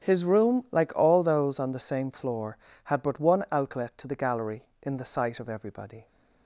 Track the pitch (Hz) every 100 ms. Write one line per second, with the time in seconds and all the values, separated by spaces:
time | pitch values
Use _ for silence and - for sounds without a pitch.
0 | - 185 175 202 233 247 - 165 160 -
1 | 156 180 165 151 143 135 131 131 - 135
2 | 135 - 131 117 107 - - - - 143
3 | 143 139 156 190 196 147 139 131 120 -
4 | 131 131 131 120 110 107 _ _ 143 135
5 | 120 - 120 117 113 110 104 98 101 110
6 | _ _ _ _